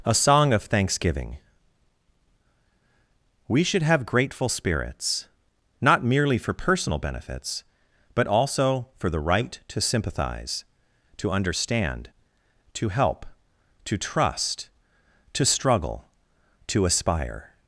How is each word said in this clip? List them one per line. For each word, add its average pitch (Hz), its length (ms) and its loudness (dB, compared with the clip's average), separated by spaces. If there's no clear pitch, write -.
A 113 120 2
SONG 143 360 6
OF 107 120 4
THANKSGIVING 71 720 0
We 156 140 4
should 180 220 0
have 151 240 2
grateful 127 420 0
spirits, - 760 -4
not 143 240 4
merely 131 360 2
for - 160 -4
personal 175 420 -2
benefits, 65 680 -8
but 120 100 2
also 131 720 0
for 92 140 -2
the 80 80 -2
right 90 480 0
to - 140 -6
sympathize, 64 840 -4
to 95 160 -2
understand, 90 800 -2
to 117 120 -2
help, 104 380 0
to - 140 -2
trust, - 720 -2
to 139 120 0
struggle, 80 640 0
to 101 160 2
aspire. 73 640 -2